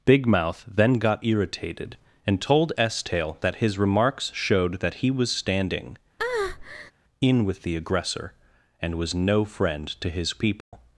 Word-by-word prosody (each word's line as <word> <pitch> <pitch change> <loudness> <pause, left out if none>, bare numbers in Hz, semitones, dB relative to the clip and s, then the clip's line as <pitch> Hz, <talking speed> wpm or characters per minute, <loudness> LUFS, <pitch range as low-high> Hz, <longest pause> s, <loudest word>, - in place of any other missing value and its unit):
Big 130 0 +7
Mouth 95 -4 +2
then 110 +3 +4
got 110 -3 +1
irritated, 110 -5 -2 0.3
and 100 -2 +1
told 150 - +4
S. 115 0 +1
Tail 80 -3 -3
that 90 -1 0
his 110 -4 0
remarks 105 +6 +2
showed 95 -2 +1
that 90 -1 -2
he 130 - +1
was 125 -3 0
standing, 95 -5 -1 1.2
in 130 -4 +4
with 95 -1 -4
the 85 -1 -3
aggressor, 80 - -3 0.5
and 85 +1 -3
was 85 0 -2
no 100 +4 +2
friend 90 -8 -3
to 90 - -5
his 85 -2 -2
people. 105 - -4
100 Hz, 155 wpm, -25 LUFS, 90-115 Hz, 1.2 s, Big